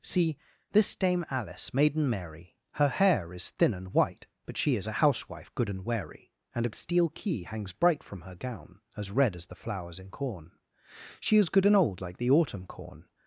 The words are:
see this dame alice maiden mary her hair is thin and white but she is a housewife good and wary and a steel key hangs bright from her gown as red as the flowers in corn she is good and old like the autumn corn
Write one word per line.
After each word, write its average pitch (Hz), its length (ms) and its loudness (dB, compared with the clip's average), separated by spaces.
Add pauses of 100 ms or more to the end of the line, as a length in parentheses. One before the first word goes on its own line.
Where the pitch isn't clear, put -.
see 165 360 0 (340)
this 208 240 4
dame 180 340 0
alice 110 440 -6
maiden 147 340 2
mary 90 500 -6 (140)
her 147 160 2
hair 127 440 2
is - 180 -8
thin 139 240 2
and 92 200 -8
white 113 320 0 (200)
but 123 100 -8
she 135 200 0
is 95 100 -2
a 107 60 -6
housewife - 640 0
good 113 140 2
and 95 160 -4
wary 98 480 -6 (220)
and 120 120 0
a 120 80 0
steel 170 360 0
key 123 340 -4
hangs 104 300 -6
bright 175 300 2
from 90 180 -10
her 92 140 -12
gown 101 460 -8 (140)
as 98 160 -6
red 110 240 2
as 87 120 -8
the - 80 -12
flowers 90 440 -6
in 95 100 -12
corn 104 420 -6 (680)
she - 180 4
is 202 120 4
good 185 160 2
and 208 100 6
old 127 260 2
like 90 160 -6
the 120 140 2
autumn 139 340 2
corn 80 420 -12 (180)